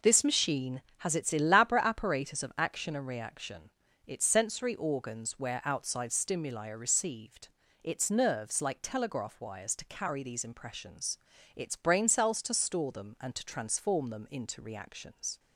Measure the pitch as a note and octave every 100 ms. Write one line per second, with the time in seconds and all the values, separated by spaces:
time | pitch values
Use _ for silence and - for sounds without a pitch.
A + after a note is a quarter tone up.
0 | G#3+ A3+ C#4+ - - C#3+ C3 C3 - _
1 | F3 D#3 - D#3 D3+ G3 A#3 A#3+ G#3+ A3+
2 | G#3 C#3 C#3+ - C3 - D#3+ - - D3
3 | C3+ B2 A2+ - - E2+ D#2+ _ _ _
4 | - - - A3 A3+ - B3 - D#3+ C#3
5 | A#2+ A2 A2+ - C3 B2 C#3+ C3+ - B2
6 | A#2+ - - F3+ D3+ A#2 G#2+ A2 A#2+ -
7 | F3+ A2+ A2 - - _ _ _ - -
8 | - G#3+ B3 A2+ G#2+ - C#3+ - - C4
9 | A#3 C3+ G#2 - A2 F#2+ G2 - - -
10 | F#3 C#3+ B2+ A#2+ A2+ A#2 A#2 - - E2
11 | - - _ - - - C3 - E3 F#3
12 | A3+ - A3 A3 - - - F3+ C#3 A2
13 | G2+ - C3 - - - A2 - - F3+
14 | B2+ G#2+ G#2 C#3 A2+ - A2 G#2 - -
15 | - - - - _